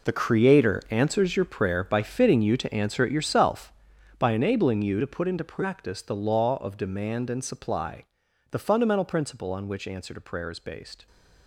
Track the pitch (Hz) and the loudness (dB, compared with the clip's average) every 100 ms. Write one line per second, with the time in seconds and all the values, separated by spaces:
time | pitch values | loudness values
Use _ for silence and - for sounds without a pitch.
0 | - - - 113 123 147 117 90 - 110 | -2 -2 2 6 8 8 6 -2 -4 0
1 | 147 - 185 190 180 - 98 87 92 107 | 0 2 0 0 -4 0 0 0 0 -2
2 | 107 - 247 127 104 120 - 110 104 - | -2 2 4 6 4 2 -2 -2 -2 0
3 | 127 151 - 240 - - - - - - | 0 0 0 2 2 0 -14 -20 -20 -20
4 | - - 123 110 160 254 156 104 104 98 | -20 -2 0 2 2 2 2 2 0 0
5 | 135 - 180 175 - - 190 180 95 95 | -2 -4 -4 -4 -8 -6 -6 -6 -10 -10
6 | - 101 107 110 117 135 98 101 95 95 | -8 -4 0 2 2 0 -6 -6 -6 -4
7 | 107 117 123 123 - - - 95 80 - | -4 -4 -6 -6 -8 -10 -4 -4 -4 -10
8 | - _ _ _ _ - - 220 233 202 | -20 _ _ _ _ -8 0 2 2 0
9 | 180 170 143 - 92 92 101 98 - 95 | 0 -2 -4 -6 -6 -6 -6 -8 -6 -10
10 | - 78 - 90 85 85 - - - - | -10 -16 -10 -8 -8 -10 -12 -12 -16 -20
11 | - _ _ - | -20 _ _ -20